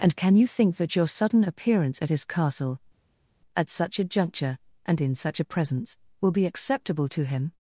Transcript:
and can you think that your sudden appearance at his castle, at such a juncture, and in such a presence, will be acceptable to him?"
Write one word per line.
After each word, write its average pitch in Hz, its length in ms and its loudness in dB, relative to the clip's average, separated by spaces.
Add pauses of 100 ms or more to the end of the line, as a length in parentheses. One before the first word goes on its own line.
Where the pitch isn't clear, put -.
and 190 160 2
can 190 180 4
you 233 120 6
think 196 300 2
that 170 180 -2
your 170 120 2
sudden 214 360 2
appearance 180 580 0
at 156 80 -2
his 156 160 0
castle, 135 560 -2 (760)
at 165 140 0
such 175 300 -2
a 196 40 0
juncture, 165 540 -2 (260)
and 160 160 0
in 135 140 0
such - 240 -4
a 165 60 -2
presence, 147 520 -4 (240)
will 190 120 2
be 190 140 2
acceptable 170 600 -2
to 151 160 -2
him?" 135 280 -4 (160)